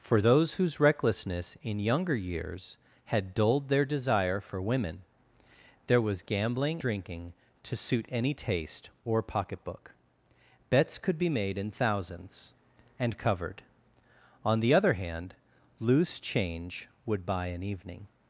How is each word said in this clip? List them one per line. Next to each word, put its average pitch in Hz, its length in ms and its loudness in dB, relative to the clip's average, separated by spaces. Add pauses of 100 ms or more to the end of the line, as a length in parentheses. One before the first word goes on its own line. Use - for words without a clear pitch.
For 110 200 4
those 135 360 6
whose 180 240 0
recklessness 107 800 2
in 107 180 -4
younger 139 360 2
years 87 640 -6 (280)
had 98 300 -2
dulled 127 340 4
their 139 160 4
desire 117 540 0
for 95 220 -8
women, 95 420 -2 (840)
there 123 140 6
was 104 220 -2
gambling 123 580 0
drinking 92 540 -4 (320)
to 120 120 -4
suit 113 340 -2
any 131 240 -2
taste - 560 -4 (140)
or 110 180 2
pocketbook. - 720 -6 (760)
Bets 135 300 2
could 165 200 -2
be 175 100 -2
made 98 300 -2
in 104 120 -4
thousands, 101 840 -4 (460)
and 117 200 -2
covered; 87 440 -2 (840)
on 110 160 2
the 117 120 4
other 190 200 4
hand, 87 420 -6 (440)
loose 131 420 2
change 87 680 -4 (160)
would 101 200 -2
buy 90 220 -2
an 87 160 -6
evening. 98 440 -8 (220)